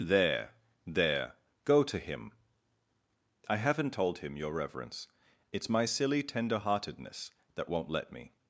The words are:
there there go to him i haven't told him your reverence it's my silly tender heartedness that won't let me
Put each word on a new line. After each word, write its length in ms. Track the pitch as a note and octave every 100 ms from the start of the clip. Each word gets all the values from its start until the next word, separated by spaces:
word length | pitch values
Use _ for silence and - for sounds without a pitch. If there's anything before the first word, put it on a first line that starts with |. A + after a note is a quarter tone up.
there 520 | E2+ G2 F2 B1 A1 _ _ _ -
there 480 | D#2+ E2 C#2+ B1 - _ _
go 200 | - D3
to 160 | C#3 G2
him 320 | E2 C2+ A1 _ _ _ _ _ _ _ _ _ _ _ -
i 100 | G#2+
haven't 360 | C3 D3 C#3+
told 280 | - F#2 E2+
him 180 | D2+ C#2+
your 160 | D2+
reverence 560 | D#2 C#2+ C2 A#1+ - - _ _ _ _
it's 160 | G2+ -
my 180 | A2+
silly 380 | A#2 - C#3 C3
tender 380 | C#3 A#2+ A#2 A2
heartedness 760 | G#2 G2+ - - A#1 - - _ _ -
that 140 | -
won't 200 | E2+ D2+
let 220 | D#2 -
me 220 | B1+ B1 _